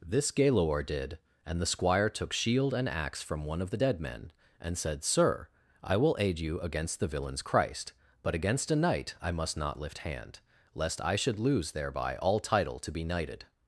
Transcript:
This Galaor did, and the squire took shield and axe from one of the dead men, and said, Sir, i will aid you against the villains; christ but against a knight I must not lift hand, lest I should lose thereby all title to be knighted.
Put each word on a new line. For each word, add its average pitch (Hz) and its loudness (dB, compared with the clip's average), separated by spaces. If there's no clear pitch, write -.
This 104 0
Galaor 87 4
did, 73 -4
and 85 -2
the 87 0
squire 92 4
took - -4
shield 127 2
and 123 0
axe 78 -4
from 76 -4
one 80 -2
of 95 -2
the 110 -4
dead 117 2
men, 64 -8
and 87 -4
said, 73 -4
Sir, 110 2
i 95 2
will 151 4
aid 95 2
you 82 -2
against 78 -4
the 92 2
villains; 69 -4
christ - 0
but 87 0
against 95 0
a 156 4
knight 151 0
I 82 -2
must 80 -2
not 73 -2
lift 73 -8
hand, - -8
lest - -2
I 90 2
should 107 0
lose 113 2
thereby 65 -4
all 101 2
title 76 0
to - -8
be 82 -4
knighted. 82 -4